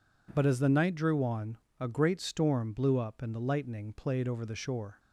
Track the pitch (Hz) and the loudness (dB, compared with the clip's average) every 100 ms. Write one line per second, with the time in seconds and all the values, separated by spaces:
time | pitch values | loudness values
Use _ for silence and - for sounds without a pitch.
0 | _ _ - - 139 127 139 139 175 160 | _ _ -4 2 2 4 4 6 4 2
1 | 160 151 123 113 107 117 _ _ 127 113 | 2 2 0 -2 -6 -10 _ _ -6 2
2 | 156 185 - - 156 131 110 107 135 127 | 2 2 -6 0 2 2 -2 0 2 2
3 | 113 - 117 113 123 147 127 110 107 - | 0 -8 -8 -4 -2 -2 -4 -10 -10 -8
4 | 147 127 127 120 113 110 - 123 101 - | -4 -2 -2 -4 -6 -8 -6 -6 -8 -14
5 | _ | _